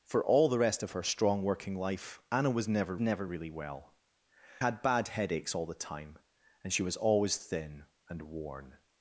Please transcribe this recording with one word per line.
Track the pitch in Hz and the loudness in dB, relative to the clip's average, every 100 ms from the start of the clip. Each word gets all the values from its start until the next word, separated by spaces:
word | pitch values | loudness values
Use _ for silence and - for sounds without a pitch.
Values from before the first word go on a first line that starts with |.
For | - 120 | 0 0
all | - 131 156 | 4 6 6
the | 120 | 4
rest | 117 - | 2 2
of | 104 | -4
her | 92 | -4
strong | 87 - 104 101 | -4 2 4 4
working | 98 95 - | 2 0 -2
life | 95 95 95 - - _ | -4 -2 -2 -6 -16 _
Anna | 123 143 | 2 2
was | 117 107 | 2 2
never | 107 92 92 | 0 0 0
never | 113 98 | 0 0
really | 95 87 82 | -4 -6 -6
well. | 80 73 69 - _ _ _ _ _ - - | -8 -8 -10 -14 _ _ _ _ _ -20 -2
Had | 123 110 | -2 0
bad | 135 120 110 | 2 2 0
headaches | - 98 82 - | -2 -2 -2 -2
all | 87 82 | -4 -6
the | |
time | 82 - 76 76 78 _ _ _ _ | -8 -10 -10 -12 -18 _ _ _ _
and | 98 | -4
she | - | -2
was | 90 - | -2 2
always | 110 104 101 - | 4 4 4 -2
thin | - 85 76 73 76 _ _ | -4 -6 -6 -14 -18 _ _
and | 85 | -10
worn. | 76 80 76 67 67 67 _ _ | -8 -8 -8 -10 -14 -20 _ _